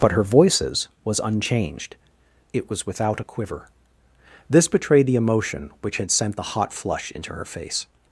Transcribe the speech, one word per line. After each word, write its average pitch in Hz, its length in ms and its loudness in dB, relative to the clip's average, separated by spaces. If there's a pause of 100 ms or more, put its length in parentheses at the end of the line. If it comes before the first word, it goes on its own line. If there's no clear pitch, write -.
But 139 100 6
her 98 120 4
voices 113 640 4 (160)
was 107 180 -2
unchanged. 107 720 -4 (560)
It - 180 -4
was - 160 -6
without 107 360 -2
a - 20 -8
quiver - 460 -8 (800)
this 160 180 6
betrayed 147 380 4
the 127 100 2
emotion 110 540 0 (120)
which 101 160 -6
had 95 120 -6
sent 104 280 -2
the 104 60 -8
hot - 300 -2
flush - 400 -6
into - 220 -12
her 80 100 -10
face. - 420 -8 (260)